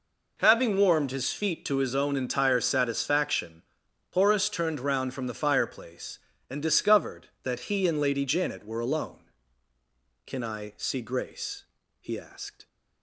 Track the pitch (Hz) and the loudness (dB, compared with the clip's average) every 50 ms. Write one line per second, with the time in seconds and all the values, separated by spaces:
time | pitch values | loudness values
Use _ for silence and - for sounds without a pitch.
0 | _ _ _ _ _ _ _ - 180 208 226 226 254 226 196 190 202 185 165 156 | _ _ _ _ _ _ _ 2 4 4 6 6 4 2 4 4 6 6 6 4
1 | 147 127 127 135 123 - - - 208 202 165 - - - 139 135 135 123 123 139 | 2 0 -2 -4 -4 -6 -4 -2 -2 -2 -2 -4 -2 -2 0 0 2 0 0 0
2 | 143 143 143 135 127 123 - 139 135 131 127 123 - - - 135 127 120 113 - | 0 0 0 0 -2 -2 0 0 2 2 2 2 2 0 0 0 0 0 -2 -4
3 | - - 147 147 147 - - - 90 82 82 80 _ _ _ _ _ _ _ _ | -2 0 0 0 0 0 -2 -4 -4 -6 -16 -20 _ _ _ _ _ _ _ _
4 | _ _ - 180 196 202 214 196 - - - - 165 160 160 131 127 143 139 135 | _ _ 2 4 4 4 4 2 0 -4 -2 -2 -2 -2 -2 -2 -2 0 0 0
5 | 131 127 117 135 127 123 113 - - 147 143 131 120 - - - 90 82 85 - | 0 -2 -4 -4 -4 -4 -4 0 2 2 4 4 2 0 -4 -14 -14 -14 -14 -14
6 | - - - - _ _ _ _ _ _ 135 147 143 160 - - - 202 214 196 | -14 -14 -14 -16 _ _ _ _ _ _ -6 -4 -2 0 0 2 4 6 4 4
7 | 135 107 87 - - - _ _ _ 127 123 123 - - 208 196 190 170 156 147 | 4 0 -10 -12 -16 -20 _ _ _ -4 -4 -4 -4 -2 0 2 2 2 2 2
8 | 147 143 139 139 139 127 - 175 175 131 101 90 - 104 113 117 120 123 147 156 | 2 2 2 0 0 0 0 0 0 -2 -4 -6 -8 -6 -4 -2 -2 0 -2 -2
9 | 123 90 - - - _ _ _ _ _ _ _ _ _ _ _ _ _ _ _ | -4 -6 -10 -18 -20 _ _ _ _ _ _ _ _ _ _ _ _ _ _ _
10 | _ _ _ _ _ - - 131 120 113 107 107 104 107 - - - - - 131 | _ _ _ _ _ -8 -6 -4 -4 -4 -4 -6 -8 -10 -10 -8 -8 -4 -4 -4
11 | 117 113 127 127 101 - - - - - - - _ _ _ _ _ _ _ _ | -4 -2 -2 -2 -2 -4 -8 -10 -10 -10 -10 -12 _ _ _ _ _ _ _ _
12 | _ - 113 101 82 78 - - - - _ _ - _ _ _ _ _ _ _ | _ -6 -6 -6 -6 -12 -14 -14 -14 -14 _ _ -20 _ _ _ _ _ _ _